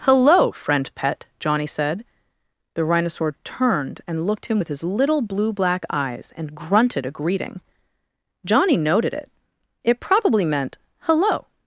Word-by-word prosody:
"Hello, 265 +6 +7
friend 145 -2 -1
pet," 135 +1 -3
Johnny 150 0 0
said. 150 +7 -3 0.7
The 165 - -1
rhinosaur 165 -2 0
turned 230 - -1
and 165 -1 -3
looked 210 +1 -2
him 225 -2 +1
with 185 -6 -1
his 145 +1 -6
little 270 - +1
blue 210 0 -1
black 185 -3 0
eyes 135 -5 -4
and 155 -2 -8
grunted 195 - +2
a 130 - -4
greeting. 180 +5 -4 0.8
Johnny 370 -4 +4
noted 165 +7 +2
it. 295 0 -8 0.5
It 240 +1 +2
probably 380 - +3
meant 145 -4 -2 0.2
"hello." 360 +4 +1
180 Hz, 145 wpm, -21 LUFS, 150-240 Hz, 0.8 s, Hello